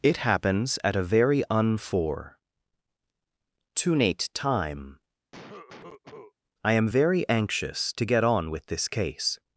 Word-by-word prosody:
It 145 +5 +4
happens 110 +1 0
at 100 - +1
a 95 - 0
very 120 +9 +3
unfor 110 -7 -1 1.4
tunate 155 -8 +2
time! 75 - -4 1.6
I 110 +2 +2
am 110 0 +3
very 155 - +2
anxious 110 -3 -1
to - - -3
get 115 -2 +2
on 105 -9 +1
with 80 - -9
this - - -2
case." - - -2
110 Hz, 115 wpm, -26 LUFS, 95-130 Hz, 1.6 s, It